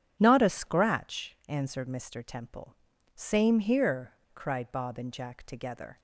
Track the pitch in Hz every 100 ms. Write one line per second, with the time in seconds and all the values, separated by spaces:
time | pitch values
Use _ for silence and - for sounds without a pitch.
0 | _ _ 214 262 208 - - 160 220 139
1 | - - - _ - 147 135 135 127 127
2 | - 120 120 123 - - - _ _ _
3 | _ - - 214 226 226 202 262 226 131
4 | 127 _ _ - - 131 123 135 123 120
5 | 123 - 123 120 - 120 127 120 - -